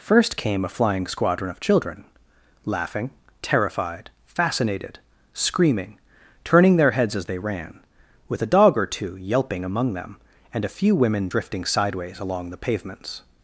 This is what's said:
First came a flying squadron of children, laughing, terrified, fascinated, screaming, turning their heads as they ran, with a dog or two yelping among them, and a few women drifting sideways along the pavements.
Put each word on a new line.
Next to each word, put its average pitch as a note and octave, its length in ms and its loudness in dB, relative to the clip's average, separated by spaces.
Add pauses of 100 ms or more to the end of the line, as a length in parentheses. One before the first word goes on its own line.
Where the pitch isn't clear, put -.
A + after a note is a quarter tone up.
First A3 340 4
came G2 300 -2
a - 20 -8
flying F#2+ 380 0
squadron F#2 460 -2
of - 80 -14
children, F#2+ 460 0 (600)
laughing, G#2 460 -4 (320)
terrified, F#2+ 640 -2 (160)
fascinated, A2+ 720 -4 (340)
screaming, - 680 -2 (440)
turning F3+ 320 6
their D3+ 160 6
heads A2 240 0
as F#2 120 -4
they F#2 100 -4
ran, F#2 440 -6 (460)
with A2+ 140 -4
a A2 60 0
dog F3+ 320 6
or G2 80 0
two F#2 340 -8
yelping G2 420 -2
among G#2+ 300 -2
them, F2 240 -10 (340)
and G#2+ 140 -4
a F#2+ 40 -6
few G#3 260 2
women G#2+ 340 2
drifting F#2+ 380 -4
sideways F#2+ 520 -4
along F2+ 320 -6
the F2+ 60 -12
pavements. - 680 -8 (200)